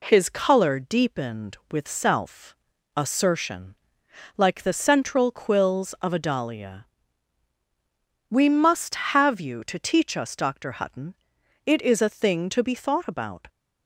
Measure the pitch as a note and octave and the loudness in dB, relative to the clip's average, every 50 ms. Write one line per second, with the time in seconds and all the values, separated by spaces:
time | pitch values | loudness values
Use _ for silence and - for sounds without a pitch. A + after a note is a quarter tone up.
0 | - - A3+ G3 F3 - - - - - C#4+ B3 F#3 D3 C3+ C3+ C3 _ G#3+ A#3+ | 4 4 4 4 4 2 -8 -4 2 4 4 6 6 2 0 -2 -4 _ 2 2
1 | B3+ A#3 _ - C#3 A#2+ A2 A2 G#2+ G2+ - _ _ _ - D3+ - - - - | 2 2 _ -6 -8 -6 -6 -8 -10 -10 -12 _ _ _ -6 -6 -6 -6 -10 -2
2 | - A3 E3 A#2 F2+ - - - - - _ _ _ _ _ _ _ _ _ D3 | 0 2 2 2 -2 -6 -16 -20 -20 -20 _ _ _ _ _ _ _ _ _ -4
3 | C#3+ - - - G3+ F#3 E3+ D#3+ - - G#2 F2+ F#2 F#2+ G2+ _ _ _ _ _ | -4 -4 -2 0 0 0 0 0 -4 -8 -8 -12 -14 -18 -20 _ _ _ _ _
4 | _ _ _ - - - _ - G3+ F#3 - - - F#3+ F3 - - - C#4+ C#4 | _ _ _ -20 -20 -14 _ 2 2 2 2 0 -4 -4 -4 0 4 4 4 4
5 | C4 - - C4+ B3 B3 _ - - - G#3 G3+ F#3+ F#3 F#3 F#3+ F#3+ - - _ | 2 0 0 0 0 0 _ -6 -2 2 2 4 4 2 2 -2 -4 -8 -8 _
6 | - F#3 F3 E3+ D3+ D#3+ C#3 B2+ A#2+ A#2 A#2 G#2+ G2+ F#2+ F#2+ G2 - _ _ _ | -4 -2 -2 -2 -2 -2 -2 -2 -4 -6 -8 -12 -12 -14 -14 -16 -20 _ _ _
7 | _ _ _ _ _ _ _ _ _ _ _ _ _ _ _ _ _ _ _ _ | _ _ _ _ _ _ _ _ _ _ _ _ _ _ _ _ _ _ _ _
8 | _ _ _ _ _ _ G#3+ C4 C#4+ D4 D4 D4 D4+ E4 E4+ - - - - - | _ _ _ _ _ _ 2 4 4 4 4 4 4 4 4 2 -4 -8 -8 -6
9 | - - - C#4+ C#4+ C#4+ A#3+ F3+ D#3+ C3 A#2+ A#2 A#2 - - F3 - - - E4 | -6 0 2 4 4 4 0 -2 -6 -8 -8 -8 -8 -8 -10 -8 -4 2 2 2
10 | D#4 - - D#3+ A#2+ - - - D#3+ C3+ C3+ _ - C#3 A2+ - - - _ B2+ | 2 2 -4 -6 -6 -6 -4 -4 -4 -4 -4 _ -10 -12 -8 -8 -8 -8 _ -12
11 | C#3 E3+ - _ _ _ _ _ _ _ _ _ _ - D4+ - - C4 A#3 - | -12 -12 -14 _ _ _ _ _ _ _ _ _ _ 0 0 2 4 2 2 2
12 | A3 G#3 - - - G#3 F3+ E3 F3 F#3 - B3 A#3 B3+ B3 - - C#4+ C#4+ E4+ | 2 -2 0 0 0 0 2 0 -2 -2 -2 -2 0 -2 -4 -4 -2 -2 -2 0
13 | F4 - E3 C3 A2+ G#2+ F#2 E2 - - _ _ _ _ _ _ _ | -2 -6 -8 -6 -8 -8 -8 -14 -18 -20 _ _ _ _ _ _ _